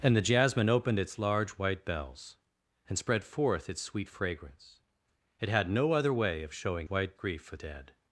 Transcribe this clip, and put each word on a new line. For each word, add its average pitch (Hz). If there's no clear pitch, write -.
And 123
the 107
jasmine 120
opened 120
its 95
large 104
white 95
bells, 73
and 101
spread 110
forth 117
its 90
sweet -
fragrance; 85
it 101
had 101
no 135
other 143
way 92
of 76
showing 85
white 95
grief 87
for -
dead. 73